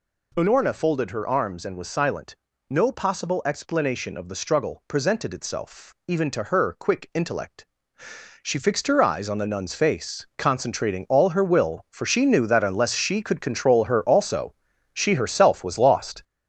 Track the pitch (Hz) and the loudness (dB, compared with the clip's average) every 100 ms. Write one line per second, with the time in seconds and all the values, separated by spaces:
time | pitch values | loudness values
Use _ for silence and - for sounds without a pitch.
0 | _ _ _ - 175 262 175 107 160 139 | _ _ _ -2 2 2 2 0 0 0
1 | 110 117 104 135 107 87 104 90 87 - | -2 -4 -2 -2 -2 -6 -10 -10 -8 -2
2 | 143 87 - - _ _ _ 139 240 - | -2 -2 -10 -20 _ _ _ 0 0 0
3 | 190 185 175 180 143 147 - 165 143 120 | -4 -4 -4 -2 -2 -6 -4 -2 0 -2
4 | - 80 87 92 - 151 104 - _ 143 | -6 -10 -10 -10 0 0 0 -10 _ -2
5 | 139 220 110 87 - - - - - _ | 0 -2 -4 -8 -8 -8 -8 -16 -20 _
6 | - 170 156 123 104 185 107 - - 190 | -4 -2 -2 -4 0 2 2 0 -2 -2
7 | - 165 170 87 64 - _ _ _ _ | -2 -4 -2 -4 -8 -14 _ _ _ _
8 | - - - - - 147 196 202 - 285 | -20 -18 -20 -14 -6 -2 0 -2 0 4
9 | 147 80 101 104 104 101 92 - 156 90 | 4 2 -4 -2 -2 -4 -6 0 0 0
10 | - - - - 147 127 123 - 113 92 | -6 -14 -14 -2 0 0 -4 -2 -2 -2
11 | - 135 185 170 196 170 82 82 _ - | 2 4 4 2 2 2 2 -4 _ -8
12 | 135 233 277 190 110 113 101 95 117 - | -2 2 4 4 4 4 2 0 0 -2
13 | - 202 - 165 - 113 135 117 104 117 | -2 -4 -2 -4 -2 0 4 4 4 0
14 | - 165 - 80 60 _ _ _ _ - | 4 2 2 -6 -6 _ _ _ _ -4
15 | - 165 104 - 190 - 90 110 131 92 | 0 0 0 4 4 4 -6 2 4 4
16 | - - _ _ | -2 -16 _ _